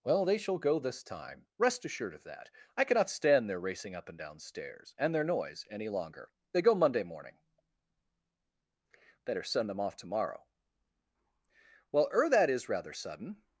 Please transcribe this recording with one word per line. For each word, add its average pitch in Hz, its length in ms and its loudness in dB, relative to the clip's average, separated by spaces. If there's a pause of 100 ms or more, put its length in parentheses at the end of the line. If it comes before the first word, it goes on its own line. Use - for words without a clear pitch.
"Well, 170 220 2
they 202 140 2
shall 190 180 -2
go 147 220 2
this 127 240 -6
time, - 420 -14 (140)
rest 240 260 2
assured 101 300 -6
of - 80 -20
that. - 260 -14 (260)
I 254 100 2
cannot 233 240 4
stand 139 380 4
their 95 120 -2
racing 92 340 -6
up 87 160 -10
and 85 80 -16
down 76 220 -12
stairs, - 580 -12
and 160 160 0
their 156 100 0
noise, 104 460 -4
any 107 200 -6
longer. 80 420 -6 (220)
They 175 100 2
go 226 100 6
Monday 143 300 4
morning." 78 340 -12 (1900)
"Better 95 180 -2
send 113 260 -2
them 98 100 -6
off 101 160 -2
tomorrow." 92 520 -4 (1400)
"Well 147 200 4
er 254 180 4
that 208 200 6
is 127 180 0
rather 85 260 -2
sudden." 95 500 -10 (160)